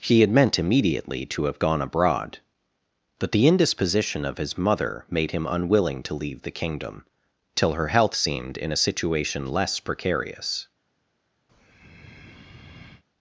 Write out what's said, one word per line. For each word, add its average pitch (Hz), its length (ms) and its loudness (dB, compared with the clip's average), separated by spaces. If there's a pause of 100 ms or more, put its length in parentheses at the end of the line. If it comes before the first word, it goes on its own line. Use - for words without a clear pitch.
He 113 180 6
had 104 100 6
meant 127 260 4
immediately 82 680 0
to - 180 -4
have 71 140 -2
gone 80 200 2
abroad; 71 600 0 (800)
but - 120 -2
the 110 160 6
indisposition 104 760 2
of 67 140 -6
his 73 180 -4
mother 76 520 0
made 80 220 0
him 80 140 -2
unwilling 85 580 0
to - 100 -6
leave 71 280 -6
the - 160 -10
kingdom 69 460 -6 (500)
till 82 200 2
her 78 140 -2
health 110 300 2
seemed 67 440 -4
in 78 120 -4
a 76 60 -2
situation 76 720 -2
less 87 320 -4
precarious. - 880 -6 (2500)